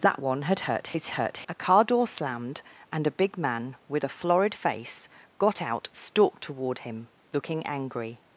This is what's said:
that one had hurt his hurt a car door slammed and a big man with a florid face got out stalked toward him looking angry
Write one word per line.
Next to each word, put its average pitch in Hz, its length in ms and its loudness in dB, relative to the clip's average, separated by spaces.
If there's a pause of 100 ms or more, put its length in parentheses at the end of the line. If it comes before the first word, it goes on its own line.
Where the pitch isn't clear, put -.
that - 180 4
one 135 240 0
had 180 180 2
hurt - 360 -2
his - 160 -4
hurt - 360 -2
a 165 60 -8
car 202 320 6
door 240 200 4
slammed 127 560 -6 (300)
and 156 140 0
a 143 100 2
big 190 220 0
man 127 400 -4 (100)
with 143 160 0
a 135 100 -6
florid 180 400 2
face - 540 -4 (300)
got - 240 2
out 117 340 -4
stalked - 480 2
toward 131 360 -4
him 113 300 -10 (220)
looking 160 340 -2
angry 123 580 -6 (140)